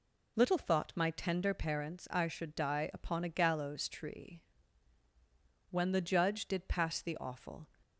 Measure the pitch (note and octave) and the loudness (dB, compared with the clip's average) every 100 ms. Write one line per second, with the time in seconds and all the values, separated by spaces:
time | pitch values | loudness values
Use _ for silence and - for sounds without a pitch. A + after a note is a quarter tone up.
0 | _ _ _ - B3 F#4 - D#3 - - | _ _ _ 2 4 4 4 2 2 0
1 | E3 - - F3 G3 G3 D#3+ D3 D3 F3+ | 0 0 -2 0 0 0 0 0 -2 -8
2 | - F3+ E3 - D#3+ - C#3+ D3 D#3 - | -4 0 0 -2 -6 -2 0 0 -2 -4
3 | - E3+ F3 D#3+ E3 D#3+ C#3+ D3+ - - | -4 -2 -2 2 2 2 -2 -4 -8 -6
4 | D3+ - - E3+ _ _ _ _ _ _ | -8 -8 -14 -16 _ _ _ _ _ _
5 | _ _ _ _ _ _ _ F3+ F#3 F#3 | _ _ _ _ _ _ _ -2 2 0
6 | E3+ F3+ F#3 G#3 - F#3+ - - E3 - | 4 4 4 0 -2 -4 0 0 0 0
7 | - - C3+ B2+ - C3+ D#3 _ _ | -4 -4 -6 -8 -12 -12 -14 _ _